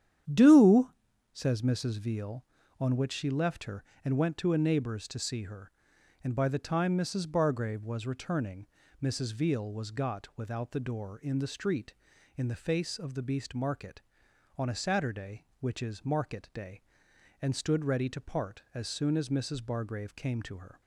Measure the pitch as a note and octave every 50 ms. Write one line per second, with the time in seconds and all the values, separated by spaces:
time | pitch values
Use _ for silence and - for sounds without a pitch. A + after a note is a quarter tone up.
0 | _ _ _ _ _ - C#3+ E3+ A#3+ D4 D#4 D4 A3+ F#3 G3+ B3 B3 - _ _
1 | _ _ _ _ _ _ _ - - C3+ B2 G#2+ A#2 B2+ B2 - - B2 A2 G#2
2 | G2+ A#2 A2 G#2+ G2+ G2+ A2+ B2+ _ _ _ _ _ _ _ _ C3+ C3 B2+ B2
3 | C3+ B2+ - - - C#3 C3+ C#3+ E3 E3+ D#3+ - - - G2+ G2+ - _ - -
4 | _ C3+ C3+ C3 D#3+ E3+ D3+ - - F3 E3 D#3 D#3 D#3+ D#3+ D3+ B2 A#2 A2+ G#2
5 | - - - B2 - - C3+ A#2 G#2 F#2 G#2+ G2 G#2 - _ _ _ _ _ _
6 | _ _ _ _ - C3 A#2+ C3 C3+ C3+ C#3 C#3 - - E3+ E3 F3 F#3 F3+ F3+
7 | F3 - - G3 F3 D#3 D3+ E3+ D#3+ D3+ C3 A#2+ A#2 A2 A2 G#2+ G#2+ A2 A#2 A#2
8 | G#2 B2+ B2+ - - - F3 D#3 A#2+ G2 F#2 F#2+ G2+ _ _ _ _ _ _ _
9 | C3+ C3+ B2 - C3+ A#2 G#2+ A2 D#3 E3+ D3 A2+ G#2 G#2+ G#2 A2 A2 G#2 A2 A#2+
10 | C#3 B2+ G#2+ G2 - - _ - A2 G2+ A#2 A#2 A#2+ - - C#3+ B2 B2+ A#2 A2
11 | G#2 F#2+ G2 - - C#3+ C3+ C3+ C#3 C3+ - - - G3+ F3+ A#2+ - - - _
12 | _ _ _ _ - _ _ - B2+ A#2+ A#2 - - - E3 E3+ E3+ - - -
13 | F3+ C3+ B2+ C3+ B2+ B2 C3+ C#3 - - - B2 C3 C#3+ C#3+ - - F#2 - -
14 | _ _ _ _ _ _ _ _ _ _ _ - C3 B2 A#2 - - F#3 F#3+ G3+
15 | D#3+ B2 G#2+ G2+ G2 G2 G#2 G#2+ _ _ _ _ - B2+ A#2 - B2 A2+ G#2+ -
16 | - C3+ D3+ D3+ C#3 - - G2+ - - _ A#2 G2+ F#2 G2 - _ _ _ _
17 | _ _ _ _ - - _ _ - C#3 C3 - - - D#3 D#3 D#3 C#3 C3 B2+
18 | B2+ C3 - C#3 - - - D#3+ A2+ F#2+ G#2 - _ _ _ B2 A2 - - -
19 | C#3+ D3 D3+ D#3 D3 B2 C3+ C3+ B2+ - D3+ C3 A#2 A#2 A#2+ A#2 A2+ G#2 A2 G#2
20 | G#2 G#2 - - - C3+ B2 A#2 G#2+ - G2 F2+ F2+ F#2+ - - _